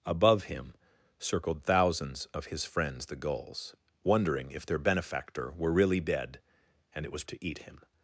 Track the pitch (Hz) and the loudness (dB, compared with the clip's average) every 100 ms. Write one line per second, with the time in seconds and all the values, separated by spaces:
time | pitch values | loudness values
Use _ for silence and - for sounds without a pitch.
0 | - 85 104 107 - 67 65 - _ _ | -2 6 6 6 2 -10 -10 -20 _ _
1 | _ _ - - 85 78 - 92 90 80 | _ _ -2 -2 0 -2 4 4 4 2
2 | 69 67 - - - 76 - 87 76 64 | -6 -8 -8 -8 -8 -8 -4 -2 -2 -6
3 | - 67 76 69 - - - - _ _ | -10 -6 -4 -4 -6 -12 -14 -18 _ _
4 | 90 107 90 67 67 73 - 80 76 92 | 4 4 4 0 -4 -10 -4 0 2 0
5 | - 67 - - 64 80 82 85 98 92 | -2 -8 -6 -8 -8 -2 2 4 4 2
6 | 80 71 64 - _ _ _ _ _ 76 | 0 -2 -4 -14 _ _ _ _ _ -10
7 | 76 76 - - 87 71 - - _ _ | -8 -8 -10 -8 -8 -8 -14 -20 _ _